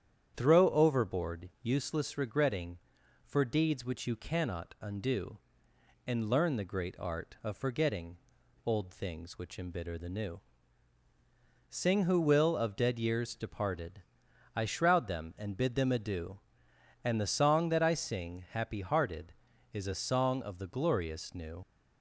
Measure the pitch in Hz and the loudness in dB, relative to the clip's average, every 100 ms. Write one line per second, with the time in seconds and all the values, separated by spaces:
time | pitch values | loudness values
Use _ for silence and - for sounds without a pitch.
0 | _ _ _ - 120 165 185 - 156 135 | _ _ _ 0 6 8 8 6 4 4
1 | 98 92 85 87 90 _ 113 139 - 156 | 0 -2 -4 -6 -12 _ 0 0 0 -4
2 | 139 - 127 143 143 98 85 87 _ _ | -4 -4 -2 2 2 0 -6 -12 _ _
3 | _ _ _ 143 127 147 160 135 123 127 | _ _ _ 0 2 2 2 0 -2 -4
4 | - 117 - 170 143 87 - - 107 101 | -2 -4 -2 -2 -2 -4 -8 -10 -8 -4
5 | 120 117 92 104 _ _ _ _ _ _ | -2 -2 -4 -12 _ _ _ _ _ _
6 | - 117 107 127 170 120 92 95 90 - | -4 -2 2 2 2 0 -2 -2 -4 -4
7 | 92 85 - - 107 101 135 123 156 98 | -4 -4 -8 -8 -8 -4 -4 0 0 -2
8 | 85 90 _ _ _ _ - 110 92 - | -8 -14 _ _ _ _ -2 -2 -2 -6
9 | 95 78 85 - 90 - 90 85 85 85 | -6 -6 -12 -10 -10 -8 -8 -6 -6 -6
10 | 87 98 101 85 _ _ _ _ _ _ | -6 -4 -6 -8 _ _ _ _ _ _
11 | _ _ _ _ _ _ _ - 180 202 | _ _ _ _ _ _ _ -2 2 2
12 | 180 180 156 147 160 143 113 98 120 117 | 4 4 6 6 4 2 -2 2 0 2
13 | 113 117 117 - 107 - 104 87 85 95 | 0 0 -2 -6 -10 -2 -2 -2 -8 -12
14 | - _ _ _ - - 110 - 170 180 | -20 _ _ _ -8 -4 -2 2 4 4
15 | 110 85 80 - 104 95 131 120 131 123 | 2 -4 -6 -8 -8 -2 0 2 2 0
16 | 107 92 90 95 _ _ _ _ - _ | -2 -4 -4 -10 _ _ _ _ -20 _
17 | 123 113 101 - 147 156 170 160 160 165 | -2 0 0 4 4 4 2 2 2 0
18 | - 98 85 90 92 113 113 104 90 156 | -2 -4 -4 -8 -8 -6 -4 -6 0 2
19 | 123 80 78 - _ _ _ 107 95 92 | 2 -4 -10 -20 _ _ _ -6 -4 -4
20 | - 127 131 131 104 90 92 127 165 113 | 0 2 2 0 -6 -8 -8 -2 0 0
21 | 82 78 - 90 80 85 98 _ _ _ | -2 -6 -10 -10 -10 -10 -14 _ _ _